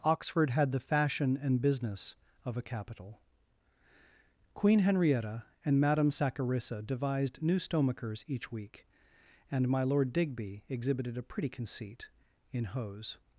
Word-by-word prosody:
Oxford 160 0 +3
had 140 +1 +3
the 135 - 0
fashion 145 0 +2
and 130 -3 +2
business 125 -8 0 0.3
of 125 -1 -5
a - - -2
capital. 110 -3 -10 1.3
Queen 210 +1 +6
Henrietta 140 - +3 0.2
and 140 -2 +4
Madame 150 +1 +5
Saccharissa 125 -6 -1
devised 135 +1 -2
new 170 +4 +3
stomachers 130 - -1
each 130 -4 -5
week, 105 -3 -11 0.6
and 130 -2 +2
my 130 0 +2
Lord 135 -1 +2
Digby 115 - -2
exhibited 125 -1 -2
a - - -4
pretty 130 +3 -5
conceit 115 -3 -6 0.4
in 120 -2 -2
hose. 110 -1 -6
130 Hz, 130 wpm, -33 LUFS, 115-145 Hz, 1.3 s, Queen